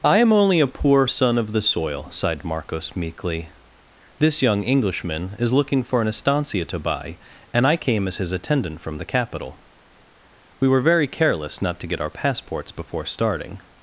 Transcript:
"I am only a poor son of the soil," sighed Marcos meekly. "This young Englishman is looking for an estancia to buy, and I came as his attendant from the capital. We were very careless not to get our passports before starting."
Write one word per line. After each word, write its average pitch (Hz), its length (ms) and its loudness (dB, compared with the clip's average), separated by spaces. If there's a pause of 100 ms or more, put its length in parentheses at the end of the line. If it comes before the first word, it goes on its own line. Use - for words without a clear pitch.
"I 151 140 4
am 226 160 6
only 196 260 4
a 135 160 2
poor 139 320 4
son 123 320 2
of 107 140 -2
the 110 80 2
soil," 73 500 -2
sighed 82 320 -2
Marcos 80 540 -6
meekly. 82 540 -6 (680)
"This 151 240 0
young 104 220 4
Englishman 95 760 -2
is 117 120 2
looking 135 320 2
for 120 180 0
an 110 60 0
estancia 139 600 -2
to 85 120 -6
buy, 78 400 -6 (340)
and 120 140 2
I 156 80 4
came 110 320 0
as 92 120 -4
his 87 120 -2
attendant 90 480 -2
from 78 200 -8
the 78 60 -8
capital. 76 540 -6 (1000)
We 135 80 4
were 131 120 4
very 156 280 2
careless 92 520 0
not 87 200 -2
to 87 60 -8
get 80 140 -4
our 76 100 -4
passports - 600 -6
before 80 360 -8
starting." 92 540 -4 (220)